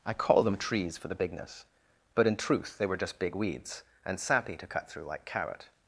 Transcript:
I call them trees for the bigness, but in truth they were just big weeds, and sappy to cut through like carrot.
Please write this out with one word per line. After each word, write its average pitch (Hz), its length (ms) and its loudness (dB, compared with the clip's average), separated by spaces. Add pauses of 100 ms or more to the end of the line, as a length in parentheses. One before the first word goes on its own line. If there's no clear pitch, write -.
I 110 100 -4
call - 280 6
them 101 160 2
trees 90 400 -2
for - 120 -10
the 90 120 -4
bigness, - 460 -6 (500)
but 117 100 6
in 107 120 4
truth - 420 -2
they 104 80 2
were 95 100 0
just 87 220 -4
big 87 160 0
weeds, 95 480 -4 (220)
and 95 120 -4
sappy 120 400 0
to 92 100 -12
cut - 220 -4
through 76 160 -10
like 73 200 -8
carrot. 73 420 -6 (200)